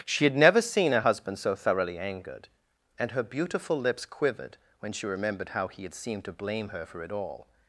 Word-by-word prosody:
She 150 - +3
had 140 -2 +5
never 160 +11 +10
seen 210 -9 +2
her 120 -3 +5
husband 100 -2 +1
so - - 0
thoroughly 90 -3 0
angered, 95 -1 -9 0.5
and - - -2
her - - -1
beautiful 165 +4 -3
lips 125 -2 -1
quivered - - -3 0.2
when 105 +1 -8
she 105 - -6
remembered 100 +1 -3
how 95 - -2
he 95 - -16
had 90 - -11
seemed 110 -5 -7
to - - -9
blame 105 +1 -6
her 90 -5 -8
for 85 0 -12
it 85 - -11
all. 100 -2 -7
105 Hz, 210 wpm, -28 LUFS, 95-135 Hz, 0.5 s, never